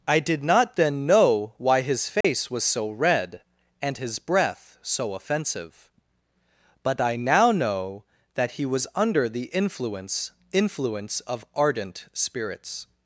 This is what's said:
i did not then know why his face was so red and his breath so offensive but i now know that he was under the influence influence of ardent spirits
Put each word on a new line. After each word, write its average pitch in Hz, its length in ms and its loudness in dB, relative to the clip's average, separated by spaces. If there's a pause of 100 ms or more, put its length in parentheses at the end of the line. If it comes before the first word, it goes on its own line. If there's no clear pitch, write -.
i 151 120 4
did 151 240 -2
not 196 320 2
then 143 300 2
know 135 520 4
why 131 240 2
his 131 280 -2
face 190 400 -2
was 120 140 -4
so 107 260 0
red 107 520 -2 (400)
and 139 160 -4
his 117 220 -6
breath 165 600 -2
so 110 320 -2
offensive 95 760 -6 (960)
but 135 160 -2
i 120 160 0
now 151 360 4
know 101 520 -2 (300)
that 123 180 -2
he 147 140 -4
was 131 300 0
under 180 340 2
the 120 160 -6
influence 120 880 -4 (200)
influence 127 720 -2
of 120 240 -8 (100)
ardent 120 580 0
spirits - 720 -6 (180)